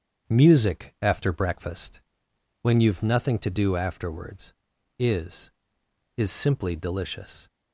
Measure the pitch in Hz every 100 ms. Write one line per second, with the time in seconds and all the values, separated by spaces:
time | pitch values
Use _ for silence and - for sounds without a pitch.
0 | _ _ _ 117 156 151 107 80 - _
1 | 104 95 98 87 92 - - 85 - -
2 | _ _ _ _ _ _ 120 117 113 98
3 | 110 120 - 113 101 90 101 87 87 -
4 | 90 80 90 98 - _ _ _ _ -
5 | 123 95 85 - - _ _ _ _ _
6 | _ - 104 - 147 139 92 82 87 95
7 | 87 - - - - _ _